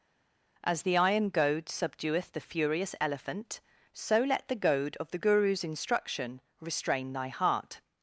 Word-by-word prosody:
As 175 -3 0
the 180 -2 +2
iron 200 +4 +5
goad 155 -2 +2
subdueth 160 +1 -2
the - - -6
furious 160 +3 -1
elephant, 155 - -4 0.3
so 220 +2 +2
let 270 0 0
the 255 - -1
goad 145 - +1
of 160 - -7
the 180 - -4
Guru's 200 -2 +3
instruction 145 - -3 0.2
restrain 135 -5 -2
thy 130 -1 -4
heart. 120 - 0
165 Hz, 140 wpm, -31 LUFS, 150-195 Hz, 0.3 s, iron